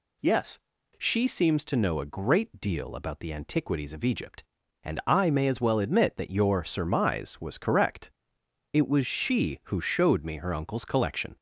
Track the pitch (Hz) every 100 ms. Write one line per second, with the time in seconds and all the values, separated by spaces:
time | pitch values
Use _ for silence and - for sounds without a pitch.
0 | _ _ 151 220 - - _ _ _ _
1 | - 226 247 - 165 151 - 131 98 78
2 | 71 - 98 180 226 - 107 80 64 -
3 | 78 73 80 76 73 - - 80 73 78
4 | 123 110 - - _ _ _ _ - 127
5 | - 165 185 139 135 127 117 110 101 196
6 | 208 - - 95 101 95 - - 85 127
7 | 202 55 52 - 78 - - 151 - -
8 | - _ _ _ _ _ _ 151 143 143
9 | 127 - - 247 85 67 - 92 - -
10 | 175 98 78 76 90 78 78 113 - 135
11 | 95 - - -